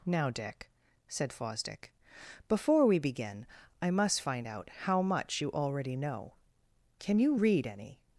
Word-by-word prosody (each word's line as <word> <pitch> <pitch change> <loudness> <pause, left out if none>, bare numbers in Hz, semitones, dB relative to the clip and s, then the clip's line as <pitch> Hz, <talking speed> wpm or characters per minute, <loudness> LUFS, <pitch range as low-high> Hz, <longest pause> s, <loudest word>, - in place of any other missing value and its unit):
"Now, 165 -6 +1
Dick," 110 -4 -8 0.4
said - - -3
Fosdick, 110 -1 -7 0.6
"before 280 +8 +5
we 200 -7 +6
begin, 120 -7 -5 0.4
I 175 +1 +1
must 205 +1 +3
find 125 -4 -4
out 110 -1 -10 0.2
how 185 0 +3
much 185 -4 -1
you 145 -2 -2
already 140 -3 -2
know. 140 +1 -6 0.7
Can 205 +2 +2
you 285 +4 +5
read 210 - +4
any?" 105 -1 -13
145 Hz, 145 wpm, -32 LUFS, 120-195 Hz, 0.7 s, we